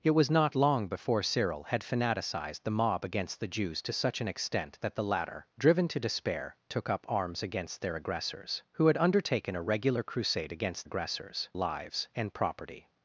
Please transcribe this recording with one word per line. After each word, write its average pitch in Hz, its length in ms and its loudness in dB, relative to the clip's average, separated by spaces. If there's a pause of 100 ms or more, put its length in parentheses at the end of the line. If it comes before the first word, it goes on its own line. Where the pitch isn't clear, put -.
It 156 120 6
was 156 160 6
not 156 240 4
long 135 320 4
before 104 340 0
Cyril 87 440 0
had 117 180 0
fanaticized 117 800 -2
the 110 80 -2
mob 107 340 2
against 95 340 -4
the 110 80 -4
Jews 90 360 -4
to - 100 -6
such - 300 -2
an 107 80 -2
extent - 500 -4
that - 160 -4
the 107 80 -2
latter, 90 420 -2 (120)
driven 165 300 6
to - 120 -4
despair, 80 560 -4 (140)
took - 180 -4
up 101 180 0
arms 92 360 -2
against 92 400 -6
their 85 140 -2
aggressors, 80 680 -6 (120)
who 160 120 4
had 156 100 8
undertaken 151 600 2
a 87 60 -2
regular 110 400 2
crusade 82 520 -2
against 87 340 -4
aggressors - 720 -6
lives 82 640 -4
and 110 160 -4
property. - 560 -4 (160)